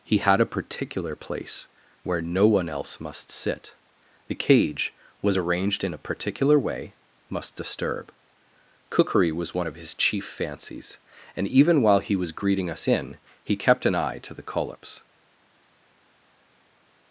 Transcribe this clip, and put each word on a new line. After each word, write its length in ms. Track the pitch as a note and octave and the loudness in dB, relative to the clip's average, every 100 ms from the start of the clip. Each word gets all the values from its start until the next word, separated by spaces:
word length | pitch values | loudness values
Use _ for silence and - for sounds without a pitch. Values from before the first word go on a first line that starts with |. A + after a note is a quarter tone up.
He 140 | - G#2 | 0 2
had 240 | G2+ G2 | 4 4
a 40 | |
particular 680 | A2 G2+ - - C3+ G2 E2+ | 2 0 -6 -6 -4 -4 -6
place, 520 | D2+ - D2+ - - - _ _ _ | -8 -6 -8 -6 -10 -12 _ _ _
where 180 | F#2 F2 | -4 -2
no 260 | E2 F2+ G#2+ | 0 4 6
one 220 | G2+ E2+ | 4 0
else 300 | C#2+ C#2+ - | -6 -6 -8
must 320 | D#2 - - | -8 -8 -6
sit; 460 | - G#2 - - _ _ _ _ _ _ | -4 -2 -4 -10 _ _ _ _ _ _
the 80 | - | -6
Cage 580 | - C3+ D#2+ C#2+ - _ - _ | 4 6 6 -2 -8 _ -20 _
was 160 | G#2 F#2+ | 0 0
arranged 480 | E2+ F2 G2 G2+ | 0 0 0 -2
in 80 | F#2+ | -4
a 140 | E2 - | -6 -8
particular 520 | - G#2 - C#3 D3 | -4 -4 0 4 4
way, 360 | G2 C2 D2+ _ _ _ _ | 2 -4 -8 _ _ _ _
must 280 | F2+ - - | -8 -6 -8
disturb; 560 | E2 - E2 G#1+ - _ _ _ _ _ _ _ _ | -8 -4 -4 -4 -8 _ _ _ _ _ _ _ _
cookery 420 | - - G#2+ F2 | 2 4 4 2
was 240 | D#2+ E2+ F2+ | 0 -4 -4
one 120 | E2+ | -6
of 100 | D2+ | -6
his 180 | E2 | -8
chief 320 | - - G2+ - | -2 0 -2 -8
fancies, 760 | - E2 - - - - - _ - - | -6 -6 -6 -10 -10 -12 -14 _ -20 -12
and 140 | - F#2+ | -6 2
even 340 | C3 D3 D#3+ | 4 6 6
while 180 | G#2+ G2+ | 6 4
he 180 | - G2 | 2 -2
was 160 | F2 | -2
greeting 360 | - G2+ F#2+ F2+ | -2 0 0 0
us 200 | D#2+ - | -2 0
in, 300 | G#2+ C2+ B1 _ _ | 0 -2 -14 _ _
he 140 | - G2+ | -4 0
kept 300 | - B2+ A2+ | 4 4 4
an 100 | F2+ | 0
eye 240 | D2 A#1+ | -2 -6
to 140 | - | -12
the 100 | - | -14
collops. 580 | - E2+ C#2 - - - _ _ _ _ _ _ _ _ _ _ _ _ _ _ _ _ _ _ _ _ _ | -6 -4 -4 -8 -14 -14 _ _ _ _ _ _ _ _ _ _ _ _ _ _ _ _ _ _ _ _ _